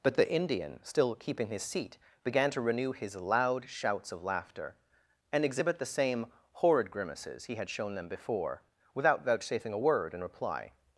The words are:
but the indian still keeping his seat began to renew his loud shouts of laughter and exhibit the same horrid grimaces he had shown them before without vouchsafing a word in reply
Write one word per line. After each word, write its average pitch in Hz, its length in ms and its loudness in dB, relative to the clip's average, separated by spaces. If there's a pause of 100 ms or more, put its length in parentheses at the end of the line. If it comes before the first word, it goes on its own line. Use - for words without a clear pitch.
but 131 120 4
the - 160 4
indian 95 520 0
still 123 320 2
keeping 127 320 -4
his 107 160 -6
seat - 340 -6 (260)
began 135 280 4
to 135 100 -2
renew 120 300 0
his 101 240 -8
loud 127 520 2
shouts - 440 -2
of 87 120 -10
laughter 90 520 -4 (560)
and 147 140 2
exhibit 165 340 0
the 131 60 -2
same 123 420 0 (260)
horrid 147 380 4
grimaces 76 540 -8
he 120 100 -6
had 104 140 -6
shown 104 260 -4
them 87 120 -6
before 87 560 -4 (300)
without 143 300 4
vouchsafing 117 500 0
a 104 60 -2
word 110 380 0
in 87 60 -8
reply 90 500 -6 (260)